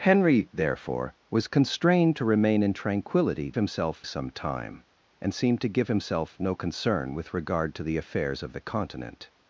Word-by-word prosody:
Henry, 190 - +6
therefore, 65 +1 -2 0.2
was 110 -1 +1
constrained 165 +4 +4
to 135 - -3
remain 110 -1 +5
in 100 -1 +2
tranquillity 100 - 0
himself - - -2
some 65 -2 -6
time; - - -7 0.4
and 100 - -2
seemed 120 0 +1
to 125 - +1
give 120 +4 0
himself 95 -8 -2
no 95 0 -1
concern 65 -6 -2
with 80 +1 -8
regard 80 -3 -2
to - - -7
the 80 +1 -2
affairs 70 -4 -3
of - - -9
the - - -9
continent. 60 -1 -7
100 Hz, 165 wpm, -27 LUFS, 80-125 Hz, 0.4 s, Henry